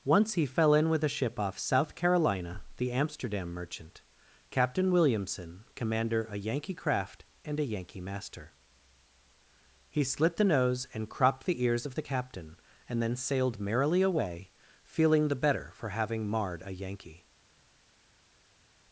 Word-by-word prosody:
Once 215 +2 +5
he 165 -7 +2
fell 150 +4 +5
in 155 +2 +5
with 160 -1 +1
a 150 - +3
ship 120 -5 -2
off 100 -2 -2
South 140 +3 +2
Carolina 105 - +1
the 125 0 -1
Amsterdam 120 - -2
Merchant, 85 -1 -10 0.5
Captain 135 +9 +2
Williamson, 100 - +1
commander 115 -1 -1
a 100 - -5
Yankee 140 - -3
craft - - -2 0.2
and 150 0 -4
a 150 - +1
Yankee 95 -6 -7
master. 100 +2 -9 1.4
He 150 - +2
slit 150 +5 +1
the 210 - +4
nose 130 -8 +3
and 110 0 -5
cropped 130 +3 +2
the 175 -8 0
ears 120 0 +1
of 140 -3 -7
the 155 - -3
captain, 125 - -6 0.3
and 120 -1 -2
then 115 +1 0
sailed 130 -2 0
merrily 135 - +2
away, 95 - -1 0.3
feeling 155 -1 +4
the 145 - +1
better 145 +2 0
for 110 - -8
having 110 +1 -2
marred 100 -6 -2
a 95 - -8
Yankee. 95 -3 -10
125 Hz, 150 wpm, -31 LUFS, 100-150 Hz, 1.4 s, Once